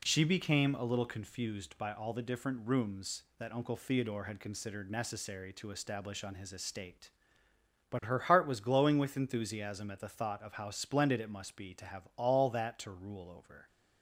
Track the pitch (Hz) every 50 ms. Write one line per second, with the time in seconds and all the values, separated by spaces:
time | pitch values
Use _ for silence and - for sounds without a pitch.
0 | - - - 151 160 156 190 180 - - 151 143 139 139 139 127 123 117 123 120
1 | 117 117 - 110 104 - - - 120 110 104 101 95 - - _ 110 104 104 98
2 | 110 113 113 123 120 120 127 120 - 135 131 120 104 113 135 131 117 104 98 95
3 | 95 - - - - _ _ _ 117 110 113 120 117 - 117 - - - 135 127
4 | 120 110 104 104 101 107 104 101 - 101 104 - - 113 98 104 98 95 107 117
5 | 120 - 117 104 - - 98 95 95 95 92 - - 104 101 - - - 104 101
6 | 95 101 98 - - 101 98 95 98 90 95 92 - - - 110 95 90 87 _
7 | - - _ _ _ _ _ _ _ _ _ _ _ _ _ _ _ _ - 123
8 | - 107 127 123 - - 170 185 165 147 127 101 104 120 131 135 143 151 147 143
9 | 143 135 - 135 135 127 - 117 113 101 110 107 104 104 104 95 107 101 98 -
10 | - 104 - - 113 107 101 101 107 104 - - 104 104 98 - - - 135 143
11 | 147 139 131 110 113 107 104 98 92 - - - 101 92 90 - 107 92 95 95
12 | 87 - _ - 120 123 131 135 135 127 113 117 113 117 - - - 107 95 90
13 | 92 101 101 95 87 87 87 85 - - - 71 71 _ _ _ _ _ _ _